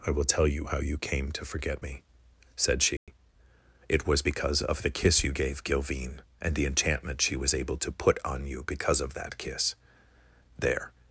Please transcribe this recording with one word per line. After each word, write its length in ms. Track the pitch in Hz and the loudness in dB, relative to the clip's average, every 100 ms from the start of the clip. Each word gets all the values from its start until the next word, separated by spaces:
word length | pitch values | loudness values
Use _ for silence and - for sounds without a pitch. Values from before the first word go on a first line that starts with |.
"I 60 | - | 0
will 140 | 71 | 0
tell 220 | 71 - 76 | 2 4 2
you 180 | 71 | 2
how 140 | 73 71 | -2 -2
you 180 | 73 73 | -2 -4
came 340 | - 69 67 | -2 -4 -4
to 120 | - | -6
forget 380 | 76 76 78 71 | -6 -6 -4 -6
me," 220 | 76 67 _ - - _ - | -8 -10 _ -20 -20 _ -20
said 280 | - - 65 | -2 0 2
she, 320 | - - - - _ _ - - - _ - | 2 0 -10 -20 _ _ -20 -20 -20 _ -2
"it 180 | 76 - | 0 4
was 160 | 71 | 2
because 400 | - - 69 71 | 2 0 0 0
of 220 | - 78 | 0 0
the 80 | - | -2
kiss 320 | - 92 80 | 4 4 4
you 100 | 71 | 2
gave 300 | 67 67 69 | 0 -2 -2
Gilveen, 580 | - 69 69 67 64 65 - - | 0 0 0 -4 -6 -10 -16 -6
and 160 | 82 | -2
the 120 | 76 71 | 2 2
enchantment 560 | 67 82 73 - 67 | 2 2 0 -4 -2
she 140 | - 67 | 0 2
was 180 | 67 | 2
able 240 | - - 65 | 0 0 -2
to 120 | - | -4
put 280 | - - - | 4 4 4
on 220 | - 67 | -2 -4
you 180 | 69 65 69 | -4 -6 -6
because 340 | - - 71 | -2 2 2
of 140 | 67 | 0
that 240 | - - - | -6 -10 -8
kiss." 360 | - - - - - - - - - - _ - | -8 -2 -2 -4 -20 -20 -20 -20 -20 -20 _ -2
There 340 | 64 62 - _ - | 0 0 -4 _ -20